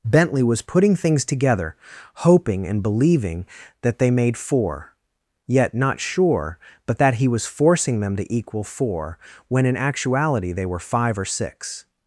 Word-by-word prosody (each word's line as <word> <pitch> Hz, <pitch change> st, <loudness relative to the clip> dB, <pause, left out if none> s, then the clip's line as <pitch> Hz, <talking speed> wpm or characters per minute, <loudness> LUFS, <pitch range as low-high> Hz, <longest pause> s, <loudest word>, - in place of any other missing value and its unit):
Bentley 140 Hz, +3 st, +3 dB
was 115 Hz, -2 st, +1 dB
putting 190 Hz, +2 st, +3 dB
things 160 Hz, -6 st, +1 dB
together, 125 Hz, -, 0 dB, 0.4 s
hoping 120 Hz, -, +3 dB
and 105 Hz, +2 st, -3 dB
believing 105 Hz, -, +1 dB, 0.4 s
that 120 Hz, -1 st, -1 dB
they 125 Hz, -1 st, +3 dB
made 120 Hz, -2 st, +1 dB
four -, -, -3 dB, 0.5 s
yet 125 Hz, -2 st, +2 dB
not 135 Hz, +3 st, -1 dB
sure 150 Hz, -, 0 dB, 0.3 s
but 120 Hz, -, -3 dB
that 135 Hz, -4 st, +4 dB
he 130 Hz, +2 st, +1 dB
was 115 Hz, -4 st, -1 dB
forcing 150 Hz, -8 st, +2 dB
them 100 Hz, 0 st, -3 dB
to 105 Hz, +3 st, -6 dB
equal 110 Hz, -2 st, -5 dB
four 85 Hz, -, -5 dB, 0.3 s
when 130 Hz, +1 st, +1 dB
in 125 Hz, 0 st, +1 dB
actuality 135 Hz, -6 st, -1 dB
they 95 Hz, +1 st, -5 dB
were 90 Hz, -1 st, -5 dB
five 120 Hz, +2 st, -1 dB
or 95 Hz, -, -3 dB
six. 95 Hz, -, -6 dB
120 Hz, 160 wpm, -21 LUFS, 105-140 Hz, 0.5 s, that